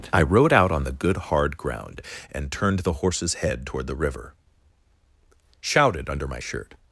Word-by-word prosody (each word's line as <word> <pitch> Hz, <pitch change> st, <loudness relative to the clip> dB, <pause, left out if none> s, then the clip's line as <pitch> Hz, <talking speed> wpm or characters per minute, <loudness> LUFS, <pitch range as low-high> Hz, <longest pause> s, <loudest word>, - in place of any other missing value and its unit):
I -, -, +5 dB
rode -, -, +5 dB
out 90 Hz, -, +7 dB
on 80 Hz, -3 st, -1 dB
the 65 Hz, -, -5 dB
good 85 Hz, +9 st, -1 dB
hard 75 Hz, -5 st, -1 dB
ground, -, -, -9 dB, 0.3 s
and 70 Hz, -1 st, -8 dB
turned 100 Hz, +2 st, 0 dB
the 90 Hz, -5 st, -3 dB
horse's 85 Hz, -1 st, 0 dB
head 65 Hz, +1 st, -4 dB
toward 65 Hz, -1 st, -6 dB
the 65 Hz, +1 st, -7 dB
river. 65 Hz, +1 st, -5 dB, 1.3 s
shouted -, -, +3 dB
under 70 Hz, +1 st, -5 dB
my 65 Hz, -2 st, -9 dB
shirt. -, -, -9 dB
75 Hz, 175 wpm, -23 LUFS, 65-85 Hz, 1.3 s, out